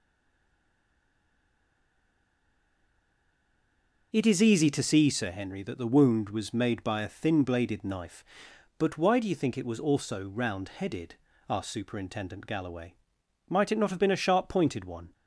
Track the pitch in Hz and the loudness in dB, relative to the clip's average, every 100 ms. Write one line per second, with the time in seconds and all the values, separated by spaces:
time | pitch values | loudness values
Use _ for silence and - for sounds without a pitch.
0 | _ _ _ _ _ _ _ _ _ _ | _ _ _ _ _ _ _ _ _ _
1 | _ _ _ _ _ _ _ _ _ _ | _ _ _ _ _ _ _ _ _ _
2 | _ _ _ _ _ _ _ _ _ _ | _ _ _ _ _ _ _ _ _ _
3 | _ _ _ _ _ _ _ _ _ _ | _ _ _ _ _ _ _ _ _ _
4 | _ 220 220 180 220 196 156 143 - 156 | _ 2 4 6 6 6 4 2 4 4
5 | 147 - 98 92 98 98 98 127 117 139 | 4 2 -6 -6 -10 -10 -10 -6 2 6
6 | 135 110 101 107 101 117 123 113 117 110 | 6 4 -2 -6 -4 0 0 0 -2 -2
7 | 107 - 156 160 131 123 113 104 98 95 | -4 -4 2 2 2 0 0 -4 -6 -8
8 | 85 - _ - - - _ _ 156 151 | -10 -16 _ -20 -20 -20 _ _ -2 2
9 | 175 247 220 156 135 127 127 113 147 139 | 2 2 -2 -4 -4 -4 -8 -6 0 -2
10 | - 104 98 101 123 95 95 - 190 101 | -2 -10 -8 -6 -4 -4 -10 -10 -8 -8
11 | 82 - _ _ - 104 - 113 101 110 | -12 -20 _ _ -6 -6 -4 -10 -8 -10
12 | 92 110 92 95 - 104 90 85 85 _ | -8 -8 -10 -12 -8 -8 -8 -12 -16 _
13 | _ _ _ _ _ 175 202 220 202 185 | _ _ _ _ _ -2 0 0 -2 0
14 | 196 190 - 185 - 190 156 113 92 85 | 0 2 2 0 2 0 0 0 -10 -14
15 | 85 _ | -16 _